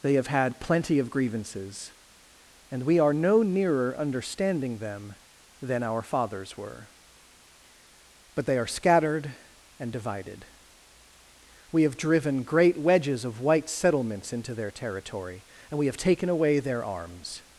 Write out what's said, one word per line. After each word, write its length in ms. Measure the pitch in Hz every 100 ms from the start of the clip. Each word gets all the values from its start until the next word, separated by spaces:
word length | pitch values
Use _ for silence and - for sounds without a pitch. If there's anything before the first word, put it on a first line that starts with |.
They 120 | 139
have 120 | 139 123
had 320 | 139 127 -
plenty 380 | - 170 - 147
of 140 | 127
grievances, 800 | 135 123 110 104 101 98 101 - - - - - - - - -
and 120 | 127
we 140 | 131 170
are 160 | 147
no 300 | 147 175 220
nearer 520 | 214 185 190 139 127 131
understanding 800 | 147 127 - - 196 170 131 110
them 360 | 107 101 104 98 - - - -
than 220 | 131 123
our 180 | 117 113
fathers 560 | 107 139 113 101 95 -
were. 320 | 107 117 107 - - - - - - - - - - - - - -
But 140 | - 135
they 100 | 127
are 100 | 113
scattered 640 | - 185 170 156 156 147 123 - - - -
and 120 | 123
divided. 540 | 113 110 101 92 98 - - - - _ - - - - - - - -
We 120 | 165
have 140 | 156 123
driven 460 | 156 160 147 135
great 340 | 120 156 175 -
wedges 460 | 151 180 143 127
of 180 | 123 113
white 280 | 135 160 -
settlements 640 | - 180 147 113 101 -
into 220 | 120 113
their 160 | 113 104
territory, 720 | - 120 95 - 104 90 90 - - -
and 100 | 147
we 60 |
have 120 | 143 -
taken 340 | 185 170 180
away 300 | 170 156 147
their 240 | 135 120
arms. 580 | 110 92 85 87 - - -